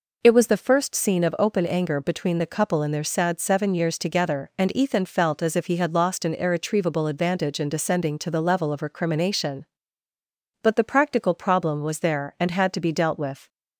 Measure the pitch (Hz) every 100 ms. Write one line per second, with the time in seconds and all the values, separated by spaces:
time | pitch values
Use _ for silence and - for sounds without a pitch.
0 | _ _ 240 226 226 208 - 269 - -
1 | - 180 170 - 208 208 175 180 180 143
2 | 139 165 185 170 165 - 214 160 147 151
3 | 147 - 175 175 - 190 202 175 165 -
4 | 165 175 175 143 - - 190 - 269 214
5 | 185 - 165 151 165 170 - 175 175 170
6 | 180 185 165 - 180 170 - 208 175 160
7 | 156 147 175 185 151 151 147 156 - 180
8 | 165 151 - 160 165 185 156 147 151 -
9 | 170 156 180 202 151 135 - _ _ _
10 | _ _ _ _ _ _ 226 220 220 269
11 | 294 233 190 170 - 185 165 147 147 151
12 | 170 147 143 _ 175 175 190 185 165 156
13 | 160 - 139 139 - _ _